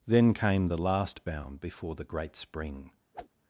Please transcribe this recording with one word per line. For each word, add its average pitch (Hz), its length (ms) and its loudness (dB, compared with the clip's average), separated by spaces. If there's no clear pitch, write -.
Then 117 260 8
came 98 340 2
the 85 140 0
last 95 460 -2
bound 71 360 -8
before 82 360 -8
the - 80 -12
great 78 320 -8
spring. 73 560 -10